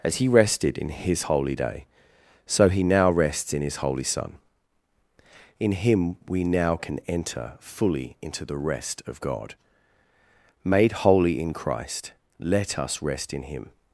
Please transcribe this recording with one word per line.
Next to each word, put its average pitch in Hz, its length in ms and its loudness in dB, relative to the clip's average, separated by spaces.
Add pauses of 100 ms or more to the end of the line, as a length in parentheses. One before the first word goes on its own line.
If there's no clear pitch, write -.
As 85 140 -2
He 131 100 0
rested 110 500 4
in 76 120 -6
His 85 340 -2
holy 69 340 0
day, 64 340 -6 (580)
so 101 240 6
He 95 140 2
now 92 260 6
rests 82 440 0
in 73 80 -2
His 71 160 -4
Holy 67 260 -4
Son. - 340 -6 (1200)
In 107 120 0
Him 92 460 2 (100)
we 92 160 -2
now 87 320 2
can 80 320 -8
enter 82 520 -6
fully 73 600 -4
into - 220 -10
the 71 140 -8
rest 71 500 -6
of - 140 -12
God. 55 340 -8 (1080)
'Made 101 420 4
holy 87 320 6
in 80 140 -4
Christ,' - 580 -6 (260)
let 98 400 -2
us 67 240 -6
rest 69 320 -6
in 67 100 -6
Him. 67 280 -10 (220)